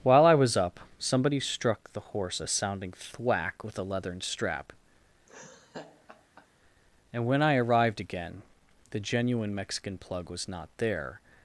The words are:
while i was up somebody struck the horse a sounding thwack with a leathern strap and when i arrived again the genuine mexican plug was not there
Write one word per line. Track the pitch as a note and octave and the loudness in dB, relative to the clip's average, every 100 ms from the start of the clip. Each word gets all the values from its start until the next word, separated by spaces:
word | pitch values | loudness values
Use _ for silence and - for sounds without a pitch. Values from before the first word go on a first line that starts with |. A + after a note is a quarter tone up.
while | C3 C3+ | 8 8
i | E3 | 10
was | D#3 C3 A2 | 8 6 4
up | F2+ - - - | 0 -4 -20 -10
somebody | - C3 C#3 C#3+ | 0 2 2 0
struck | - - B2 G#2 - | -4 -2 -2 -2 -6
the | - | -14
horse | - G#2 F2+ - | -6 -4 -4 -4
a | D#2+ | -4
sounding | - G2+ G2 F#2+ - | -2 -2 -4 -8 -12
thwack | - - A#2+ G2 E2+ - | -16 -4 -2 0 -2 -8
with | A2+ G#2+ | -10 -8
a | |
leathern | F#2+ F#2+ F2+ F2+ | -4 -4 -6 -8
strap | - - G2 C#2+ - - _ _ _ _ _ - - - - - - - _ - _ - _ _ _ _ _ _ _ | -8 -4 -4 -4 -10 -20 _ _ _ _ _ -20 -20 -20 -18 -18 -18 -20 _ -20 _ -20 _ _ _ _ _ _ _
and | A#2+ | -4
when | A#2+ C3+ | 0 2
i | D3+ | 2
arrived | C3+ A#2+ A#2 A#2 G#2+ | 2 4 4 4 0
again | F#2 F#2 E2+ F2+ - _ _ _ _ | -8 -8 -8 -12 -20 _ _ _ _
the | A2 | -8
genuine | G2+ A#2+ B2 A#2+ G#2 | -2 0 0 0 -2
mexican | G2+ G2 - G#2 F#2 | -6 -6 -8 -8 -12
plug | - F2+ F2 | -8 -10 -8
was | F2 - | -10 -8
not | F2+ D#2+ - | -10 -12 -4
there | A2+ F2+ C2 - _ - | -2 -2 -6 -12 _ -20